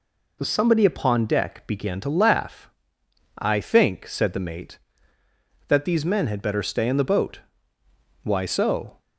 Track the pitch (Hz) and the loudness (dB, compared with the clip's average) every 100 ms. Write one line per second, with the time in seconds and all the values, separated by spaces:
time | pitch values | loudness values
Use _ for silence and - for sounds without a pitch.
0 | _ _ _ _ 139 - 226 220 196 - | _ _ _ _ -4 0 4 4 4 2
1 | 131 120 110 147 - - - 104 95 92 | 2 2 2 0 0 -8 -8 -4 -4 -4
2 | 139 160 220 135 - - - _ _ _ | -2 2 2 2 -2 -18 -20 _ _ _
3 | _ _ _ - 107 104 - 226 139 92 | _ _ _ -6 -2 -2 2 2 4 -2
4 | - - 104 98 90 82 - - _ _ | -12 -2 -2 0 -6 -8 -12 -20 _ _
5 | _ _ _ _ _ _ _ 143 156 165 | _ _ _ _ _ _ _ 0 2 -2
6 | 151 208 135 104 104 101 - - 113 139 | 0 0 0 -2 -2 -2 -2 -2 0 0
7 | 135 196 - - _ _ _ _ _ _ | 0 0 -2 -8 _ _ _ _ _ _
8 | _ _ 104 95 95 - 220 101 104 _ | _ _ -2 -2 -2 -2 0 -2 -6 _
9 | _ | _